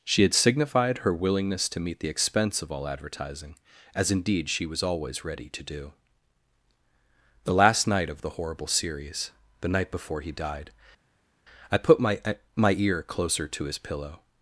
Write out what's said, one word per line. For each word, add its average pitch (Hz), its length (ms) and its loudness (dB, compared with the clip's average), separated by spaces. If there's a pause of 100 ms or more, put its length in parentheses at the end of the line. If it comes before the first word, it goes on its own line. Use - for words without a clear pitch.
She - 200 4
had 92 100 6
signified 127 640 2
her 95 140 0
willingness 95 560 0
to - 100 -6
meet 85 200 -6
the - 80 -4
expense 104 540 0
of 76 100 -10
all 71 160 -6
advertising, 73 680 -10 (400)
as 98 160 2
indeed 90 380 0
she - 160 -2
was 80 180 -4
always 78 420 -4
ready 76 240 -8
to - 140 -14
do. 71 300 -12 (1500)
The - 100 0
last 104 340 6
night 95 220 2
of 76 120 -12
the 80 100 -6
horrible 80 360 -6
series, 73 640 -4 (300)
the - 60 -4
night 90 240 0
before 80 300 -6
he 78 100 -8
died, 73 400 -8 (1000)
I 101 80 2
put - 220 8
my 107 200 2 (340)
my 104 180 6
ear 95 300 2
closer - 440 -2
to - 180 -6
his 73 140 -6
pillow. 73 440 -10 (180)